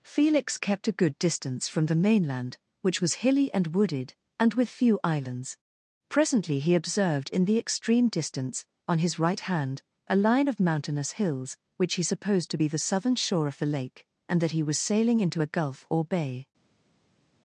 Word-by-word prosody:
Felix 295 -2 +2
kept 200 0 -2
a 220 - -1
good 160 -7 +1
distance 145 -8 -1
from 160 -2 0
the 165 +1 0
mainland, 160 - +1 0.2
which 185 -2 0
was 170 -1 0
hilly 270 +3 +3
and 180 -4 -1
wooded, 150 -10 0 0.2
and 225 -1 +4
with 250 -1 +2
few 225 -3 +2
islands. 130 -5 -3 0.5
Presently 240 - +2
he 175 +5 +3
observed 175 -4 0
in 185 - +2
the 215 +4 +3
extreme 235 +1 +2
distance, 140 - -4 0.2
on 175 -2 +2
his 170 0 0
right 170 +5 +1
hand, 140 -7 -3 0.2
a - - +1
line 230 +8 +4
of 270 -7 -2
mountainous 150 -5 -1
hills, 150 -12 -3 0.2
which 185 -2 +1
he 180 - -1
supposed 195 0 0
to 170 - -2
be 155 -2 +1
the 155 - -3
southern 195 - +1
shore 175 -9 +1
of 140 0 -7
the 150 - -2
Lake, 140 -4 -5 0.2
and 175 -1 +2
that 165 -2 +1
he 160 -1 0
was 150 -2 0
sailing 225 +2 +2
into 165 -4 0
a 155 - +1
gulf 150 -3 -4
or 160 0 0
bay. 140 -7 -4
175 Hz, 185 wpm, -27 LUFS, 150-210 Hz, 0.5 s, and